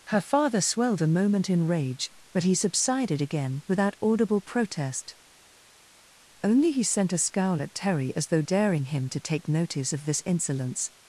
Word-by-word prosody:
Her 210 -1 +1
father 280 -6 +2
swelled 225 +2 +2
a 160 - +3
moment 195 +3 +2
in 170 -3 +2
rage, 145 -6 -2 0.2
but 185 -2 0
he 185 0 +3
subsided 225 - +1
again 140 -1 -4
without 200 +1 +1
audible 220 -1 +2
protest. 175 - -4 1.3
Only 270 +11 +4
he 255 -4 0
sent 195 -3 +1
a 175 - 0
scowl 185 -3 +1
at - - -10
Terry 170 -9 -2
as 155 -3 -1
though 165 -2 +2
daring 180 -2 +1
him 130 -2 -4
to 150 - -5
take 155 -1 -4
notice 155 -3 -1
of 150 -1 -6
this 150 -1 0
insolence. 145 -8 -2
175 Hz, 170 wpm, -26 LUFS, 150-205 Hz, 1.3 s, Only